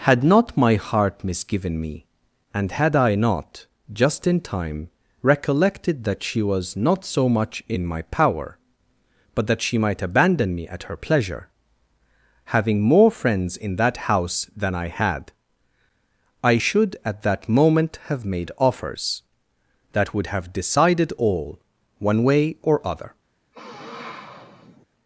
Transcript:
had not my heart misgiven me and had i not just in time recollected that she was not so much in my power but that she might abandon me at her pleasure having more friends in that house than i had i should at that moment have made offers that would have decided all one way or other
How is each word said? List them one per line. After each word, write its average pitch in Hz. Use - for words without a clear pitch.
had 123
not 208
my 117
heart 101
misgiven 90
me 78
and 101
had 147
i 127
not 101
just 120
in 175
time 80
recollected 143
that 101
she -
was 98
not 165
so 131
much 110
in 90
my 82
power 82
but 117
that 113
she -
might 107
abandon 110
me 82
at 87
her 85
pleasure 92
having 107
more 180
friends 95
in 98
that 110
house 92
than 98
i 87
had 85
i 120
should 202
at 104
that 101
moment 160
have 131
made 87
offers -
that 101
would 101
have 90
decided 160
all 85
one 107
way 147
or 151
other -